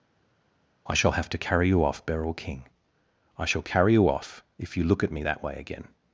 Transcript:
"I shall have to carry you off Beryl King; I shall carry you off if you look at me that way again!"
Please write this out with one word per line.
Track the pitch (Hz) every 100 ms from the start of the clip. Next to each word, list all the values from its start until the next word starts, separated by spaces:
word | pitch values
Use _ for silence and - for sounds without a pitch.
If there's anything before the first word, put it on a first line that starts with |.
| _ _ _ _ _ _ _ _ -
"I |
shall | - 90
have | 87 80
to | -
carry | - 87 90
you | 92
off | 76 -
Beryl | - 80 80
King; | 80 - 65 - _ _ _ _ _ _ -
I |
shall | 80 82
carry | - 95 98
you | 113 90
off | 69 - - _ -
if | 95 90
you |
look | 82 101
at | -
me | 76
that | 78 73
way | 76 69
again!" | 76 - - _ _